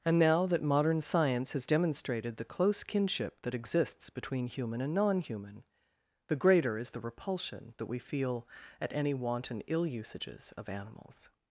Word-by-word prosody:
And 165 0 +5
now 165 +2 +7
that 170 -3 +2
modern 150 +2 +4
science 140 -6 +2
has 135 -3 -2
demonstrated 135 -8 +1
the 115 - -6
close 200 - +2
kinship 200 -2 -1
that 125 0 -3
exists 125 +8 -1
between 130 -2 -4
human 120 -2 -4
and 140 +4 -2
non 200 -1 +3
human, 105 - -9 0.6
the 155 - +2
greater 160 -8 +6
is 120 +2 -6
the 120 - -7
repulsion 120 - -6
that - - -6
we 125 +2 -4
feel 125 -2 -3 0.3
at - - -4
any 145 -1 +1
wanton 120 -3 -2
ill 165 +1 +1
usages 120 -9 -7
of - - -11
animals. 100 +3 -11
135 Hz, 165 wpm, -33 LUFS, 120-165 Hz, 0.6 s, now